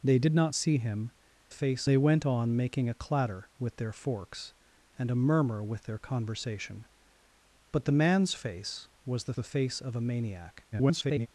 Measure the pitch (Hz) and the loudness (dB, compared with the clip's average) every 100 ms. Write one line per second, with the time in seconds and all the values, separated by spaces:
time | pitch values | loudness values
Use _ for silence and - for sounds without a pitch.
0 | 135 127 156 160 160 - 165 143 113 104 | 6 4 6 4 2 0 2 2 0 -4
1 | 113 _ _ _ _ - 139 127 - 135 | -6 _ _ _ _ -4 -2 0 4 4
2 | 147 156 147 123 117 117 123 - 120 117 | 6 4 2 0 2 0 0 0 -2 -4
3 | - 143 120 92 - _ 120 - 113 - | -2 0 0 -4 -14 _ -8 -4 -8 -6
4 | 143 110 87 - - _ _ _ _ - | -6 -6 -8 -14 -16 _ _ _ _ -8
5 | 123 123 131 160 135 107 107 110 - 107 | -2 2 4 4 2 -2 -6 -6 -6 -10
6 | - 123 110 107 123 104 - 101 110 _ | -4 -4 -4 -6 -6 -8 -10 -14 -18 _
7 | _ _ _ _ _ _ _ 147 135 143 | _ _ _ _ _ _ _ -2 2 4
8 | 160 190 185 - 113 90 104 - - _ | 6 4 2 -2 -8 -8 -10 -12 -18 _
9 | 131 123 - 127 - 139 131 - 131 117 | -6 -4 -4 -6 -4 -2 -2 -4 -6 -4
10 | 120 120 113 90 85 - _ 107 135 170 | -2 -2 -4 -6 -14 -18 _ 2 4 4
11 | 143 143 113 | 0 -2 -2